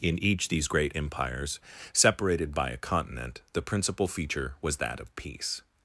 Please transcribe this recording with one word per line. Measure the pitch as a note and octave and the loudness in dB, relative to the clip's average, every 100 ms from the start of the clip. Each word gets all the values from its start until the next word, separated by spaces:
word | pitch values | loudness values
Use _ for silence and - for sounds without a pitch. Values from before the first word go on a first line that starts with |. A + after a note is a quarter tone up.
In | E2+ E2 | 2 2
each | G2+ F#2 - | 2 2 2
these | E2 D2 | 0 2
great | D#2+ D2 D#2 | 2 2 0
empires, | D2 - C2 B1 C#2 - - - - | -2 -2 -2 -2 -6 -8 -12 -18 -2
separated | - A2+ - G2 E2+ D2+ | 6 6 6 2 2 2
by | D2 C2 | 0 -2
a | A#1+ | -4
continent, | - F2 B1 A#1+ B1 - _ | 0 0 0 -8 -10 -12 _
the | - | -6
principal | - G#2 F#2+ F2+ F#2+ | -2 0 0 0 0
feature | - D2 D2 C2 - | 0 -4 -4 -4 -4
was | D#2+ D#2 | -4 -2
that | A#1 B1+ | -4 -6
of | - - | -12 -12
peace. | - - - - _ _ | -12 -8 -6 -6 _ _